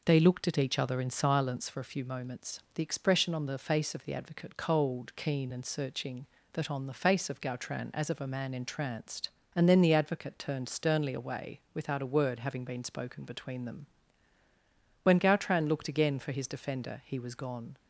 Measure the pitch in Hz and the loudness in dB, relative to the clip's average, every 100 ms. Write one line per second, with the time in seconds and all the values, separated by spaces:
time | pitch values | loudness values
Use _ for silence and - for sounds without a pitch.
0 | - 165 165 180 - 151 135 - 131 127 | 8 8 8 6 0 0 0 0 0 0
1 | 127 - 143 139 131 123 - - 127 143 | -2 0 4 4 2 -4 -6 -10 -8 -6
2 | 127 131 127 123 - - _ - 156 - | -6 -6 -8 -10 -12 -14 _ -6 -4 0
3 | - 180 - 165 143 135 - 156 151 135 | 4 4 2 0 -2 -6 2 2 2 -6
4 | - 135 - - - - - 160 139 123 | -6 -6 -8 -14 -12 -8 0 2 2 -2
5 | 120 - 156 143 127 123 - - 135 - | -8 -6 -2 -2 -4 -6 -8 -6 -6 -6
6 | 139 127 143 _ _ - 151 143 135 127 | -8 -10 -14 _ _ -6 -4 -4 -6 -6
7 | 180 190 - 135 135 123 - 135 113 - | -4 -4 -4 -6 -6 -8 -8 -8 -6 -6
8 | 151 151 135 131 135 127 123 - 139 113 | -4 -4 -6 -6 -6 -6 -8 -6 -6 -6
9 | - - - _ _ 175 170 185 170 156 | -10 -10 -12 _ _ 4 8 8 8 6
10 | 151 170 - - - 135 123 - 160 156 | 4 -6 -10 -10 -6 -6 -6 -2 2 2
11 | 143 131 127 123 - - _ 165 151 139 | 0 -4 -6 -8 -8 -14 _ -8 -4 -4
12 | 131 147 139 120 127 127 127 123 120 - | 2 2 2 0 -4 -6 -6 -8 -8 -8
13 | 123 - 131 120 - 127 123 - - _ | -8 -10 -10 -10 -8 -8 -8 -10 -16 _
14 | _ _ _ _ _ _ _ _ _ _ | _ _ _ _ _ _ _ _ _ _
15 | 185 180 190 202 - 180 151 151 - 143 | 4 6 6 4 4 2 2 0 0 2
16 | 151 135 - 135 131 135 - 131 120 117 | 2 0 -4 -6 -6 -6 -6 -6 -6 -12
17 | - 135 120 117 127 123 117 135 | -8 -6 -6 -8 -8 -8 -10 -16